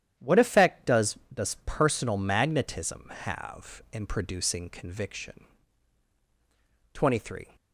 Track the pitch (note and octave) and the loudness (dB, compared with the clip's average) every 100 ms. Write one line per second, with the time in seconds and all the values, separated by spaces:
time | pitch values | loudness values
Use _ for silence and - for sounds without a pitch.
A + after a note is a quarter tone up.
0 | _ _ B2 F3+ A#3+ G#3+ F3+ - - A#2 | _ _ 4 6 6 6 6 4 4 4
1 | G#2 - _ - G#2 - - - D#3 - | 4 -2 _ -6 -6 -6 -8 2 2 2
2 | B2 G2+ G2 G2+ D3 D3+ - - E2 - | -2 -2 0 0 2 0 -2 -6 -8 -10
3 | - - - - - B1+ - - - A2+ | -16 -10 -8 -8 -10 -14 -18 -20 -14 -10
4 | G2+ - F2+ F#2 - F2 F2 - F2 G2 | -6 -6 -6 -6 -4 -6 -10 -14 -12 -8
5 | G2 - - - - _ _ _ _ _ | -8 -8 -14 -18 -20 _ _ _ _ _
6 | _ _ _ _ _ _ _ _ _ - | _ _ _ _ _ _ _ _ _ 0
7 | D3 A#2 - F#2+ E2+ _ _ | 0 0 -4 -14 -14 _ _